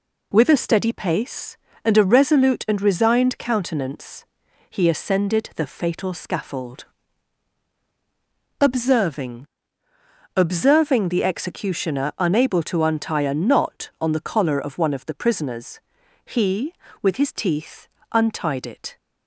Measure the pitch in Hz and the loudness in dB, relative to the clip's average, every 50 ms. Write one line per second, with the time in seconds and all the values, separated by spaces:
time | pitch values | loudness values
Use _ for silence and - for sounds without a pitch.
0 | _ _ _ _ _ _ - 202 240 - 311 254 - - 240 202 180 226 233 - | _ _ _ _ _ _ 4 4 6 6 4 2 4 0 0 2 2 -2 -4 -2
1 | - 185 160 196 240 - - - - - - _ _ _ _ _ _ - 208 214 | -2 0 0 0 -2 -4 -10 -14 -14 -16 -18 _ _ _ _ _ _ 2 4 4
2 | 202 185 220 262 285 - 311 277 262 269 254 - - - 208 196 202 208 185 170 | 4 6 6 4 6 4 4 4 4 2 2 0 -2 -2 -2 0 2 0 2 2
3 | 226 226 233 247 254 254 - _ - 233 240 208 185 - 170 147 135 131 139 - | 2 2 4 2 2 0 -2 _ -4 -2 -2 -2 -2 -2 -4 -4 -4 -4 -6 -10
4 | - - - - _ _ _ _ _ _ _ _ _ _ - - 180 165 156 - | -14 -20 -20 -20 _ _ _ _ _ _ _ _ _ _ -2 0 2 2 2 0
5 | - - 196 196 202 196 220 220 214 - - - 156 - - - 180 170 165 - | -2 -2 0 0 0 0 0 -2 -2 -4 -6 -6 -6 -6 -6 -4 -4 -4 -4 -4
6 | - 185 180 - - - 180 156 - - - 131 127 120 123 - - _ _ _ | -6 -8 -8 -8 -6 -6 -6 -6 -6 -6 -8 -8 -8 -8 -12 -16 -20 _ _ _
7 | _ _ _ _ _ _ _ _ _ _ _ _ _ _ _ _ _ _ _ _ | _ _ _ _ _ _ _ _ _ _ _ _ _ _ _ _ _ _ _ _
8 | _ _ _ _ _ _ _ _ _ _ _ _ 277 277 262 254 233 247 262 233 | _ _ _ _ _ _ _ _ _ _ _ _ 2 2 2 0 0 2 2 2
9 | 202 165 139 - 135 123 120 117 143 _ _ _ _ _ _ _ _ _ _ _ | 2 0 -2 -4 -6 -6 -8 -12 -16 _ _ _ _ _ _ _ _ _ _ _
10 | _ _ _ _ _ _ _ 190 180 160 180 165 170 269 294 320 311 - 277 226 | _ _ _ _ _ _ _ 0 0 0 0 0 2 4 4 4 4 2 2 0
11 | 196 175 170 180 - 190 175 - - 180 - - - 196 170 - - 170 143 139 | 0 0 0 0 -2 -2 -4 -4 -8 -10 -8 -6 -6 -4 -4 -4 -4 -4 -2 -2
12 | 135 143 - - 180 170 180 226 262 240 196 175 160 - - 165 156 156 156 151 | -2 -4 -2 -2 0 2 2 2 2 2 0 -2 -2 0 -2 0 0 0 0 -2
13 | - - 160 147 143 139 139 151 180 226 277 190 - - _ _ - - _ _ | -4 -4 -2 0 0 0 0 0 2 2 2 2 2 -2 _ _ -18 -18 _ _
14 | 160 160 156 156 _ - - 220 190 160 147 139 - 147 - - 170 151 143 131 | -2 0 0 -2 _ -2 0 0 2 2 0 0 -2 -4 -2 -2 0 0 0 -4
15 | _ - 143 _ - 233 208 - 156 131 120 117 117 - - - _ _ _ _ | _ -8 -10 _ -2 -2 0 0 -4 -6 -6 -8 -10 -14 -20 -20 _ _ _ _
16 | _ _ _ _ _ - - 247 214 185 185 208 254 330 _ _ _ - - _ | _ _ _ _ _ -6 -2 0 0 2 0 -2 -4 -6 _ _ _ -20 -16 _
17 | - 196 185 - 285 - - - - 196 151 156 - - - - - _ _ _ | -2 -2 2 2 -2 -2 -2 -4 -2 -2 -2 -2 -4 -10 -20 -20 -20 _ _ _
18 | _ _ - 226 226 226 - - - 165 139 131 - 120 - _ - - - _ | _ _ 0 0 0 0 -2 -2 -4 -2 -2 -2 -6 -10 -14 _ -16 -16 -16 _
19 | _ _ _ _ _ | _ _ _ _ _